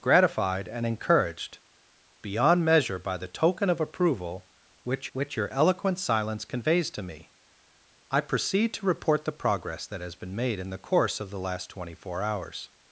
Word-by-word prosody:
Gratified 95 +1 +4
and 115 +1 -5
encouraged 115 -1 +1 0.6
beyond 150 - +4
measure 160 -12 +5
by 95 0 -4
the 90 +1 -8
token 175 - +2
of 175 - +2
approval 95 - -1 0.3
which 130 +1 -4
which 135 -1 -4
your 105 - 0
eloquent 180 +6 +2
silence 110 - 0
conveys 155 +7 +1
to 105 - -8
me, 80 -3 -12 0.8
I - - +4
proceed 220 +4 +1
to 200 - -5
report 155 -4 +2
the 155 - -2
progress 150 - -2
that - - -8
has 90 0 -8
been 90 +2 -10
made 120 -4 -1
in 95 - -7
the 95 0 -7
course 100 - +1
of 100 - -9
the 100 -1 -7
last 90 0 -5
twenty 85 -3 -10
four 90 +2 -7
hours. 105 -3 -4
115 Hz, 170 wpm, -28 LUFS, 95-155 Hz, 0.8 s, measure